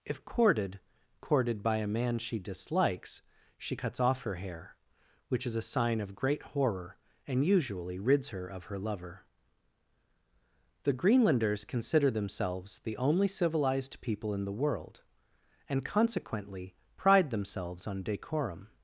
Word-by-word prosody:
If - - -7
courted 105 - +3 0.4
courted 120 -7 +1
by 110 +1 +2
a 110 -1 -2
man 120 +3 0
she 115 -1 -3
dislikes, 90 - -1 0.4
she - - -4
cuts - - -5
off 125 0 +2
her 100 -5 -3
hair, 90 -2 -10 0.5
which 125 +1 -1
is 120 -2 -2
a 115 - 0
sign 120 -1 +1
of 100 -2 -6
great 140 +7 0
horror, 110 -11 -2 0.3
and 135 +1 +1
usually 100 - +1
rids 135 +7 +3
her 95 -6 -7
of 95 -2 -10
her 100 - -6
lover. 95 -3 -6 1.6
The 140 - +3
Greenlanders 125 - +4
consider 140 +4 +3
themselves 100 -2 -3
the 110 -1 -5
only 160 +10 +3
civilized 145 -8 0
people 110 -3 -3
in 100 0 -3
the 100 - -4
world, 125 - -3 0.7
and 135 -1 -1
consequently 100 - -1 0.2
pride 195 -6 +6
themselves 95 -4 -4
on 95 -2 -4
decorum. 110 - -4
115 Hz, 140 wpm, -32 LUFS, 100-135 Hz, 1.6 s, pride